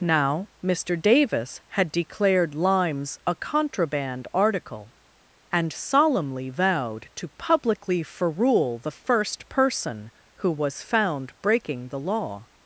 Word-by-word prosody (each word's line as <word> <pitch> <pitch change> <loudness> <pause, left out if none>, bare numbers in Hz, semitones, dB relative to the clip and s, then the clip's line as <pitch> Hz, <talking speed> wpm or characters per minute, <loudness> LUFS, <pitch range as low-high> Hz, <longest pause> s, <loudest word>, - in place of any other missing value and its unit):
Now, 160 +2 +2
Mister 180 -1 0
Davis 210 - +3
had 190 -5 0
declared 170 0 +1
limes 165 -5 0
a 175 - +2
contraband 155 - -2
article, 180 - -1 0.6
and 170 -2 +1
solemnly 145 - +1
vowed 130 -8 -1
to 175 - -8
publicly 210 - 0
ferule 170 - +1
the 150 +5 -7
first 230 -5 0
person 175 - 0 0.3
who 190 - 0
was 145 -4 -3
found 175 - 0
breaking 155 - 0
the 140 - -6
law. 145 - -4
175 Hz, 115 wpm, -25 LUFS, 140-205 Hz, 0.6 s, Davis